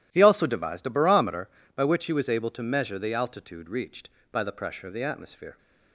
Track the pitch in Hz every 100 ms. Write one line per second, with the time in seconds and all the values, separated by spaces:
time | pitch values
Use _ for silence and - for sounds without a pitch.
0 | _ 175 202 190 151 110 82 87 131 123
1 | 165 196 107 87 95 _ _ - 143 170
2 | - 151 131 113 113 - 117 139 123 98
3 | 107 113 123 104 - 85 82 117 95 -
4 | - _ _ 113 101 - 95 - 95 104
5 | 139 - - - 82 - _ _ _